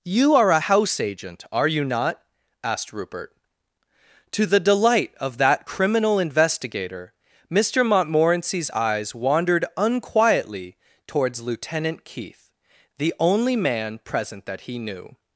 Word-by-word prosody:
"You 250 Hz, +12 st, +3 dB
are 230 Hz, -8 st, +6 dB
a 160 Hz, -, +5 dB
house 200 Hz, +5 st, +2 dB
agent, 95 Hz, -3 st, -7 dB
are -, -, +1 dB
you 155 Hz, -2 st, 0 dB
not?" 125 Hz, -4 st, -2 dB, 0.4 s
asked -, -, -4 dB
Rupert. -, -, -11 dB, 1.0 s
To 215 Hz, 0 st, 0 dB
the 200 Hz, 0 st, +4 dB
delight 210 Hz, +4 st, +3 dB
of 135 Hz, -3 st, -6 dB
that 135 Hz, -, +3 dB
criminal 210 Hz, +1 st, +1 dB
investigator, 130 Hz, -, -1 dB, 0.3 s
Mister 215 Hz, +7 st, +2 dB
Montmorency's 175 Hz, -, +1 dB
eyes 105 Hz, -1 st, -2 dB
wandered 165 Hz, +8 st, +1 dB
unquietly 210 Hz, -, 0 dB, 0.3 s
towards 125 Hz, -4 st, -2 dB
Lieutenant 160 Hz, +7 st, -5 dB
Keith, -, -, -14 dB, 0.5 s
the 160 Hz, +3 st, -1 dB
only 215 Hz, +10 st, +2 dB
man 110 Hz, -, -2 dB
present 100 Hz, -3 st, -6 dB
that 95 Hz, -, -9 dB
he 125 Hz, -1 st, -10 dB
knew. 105 Hz, -6 st, -10 dB
160 Hz, 125 wpm, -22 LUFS, -, 1.0 s, are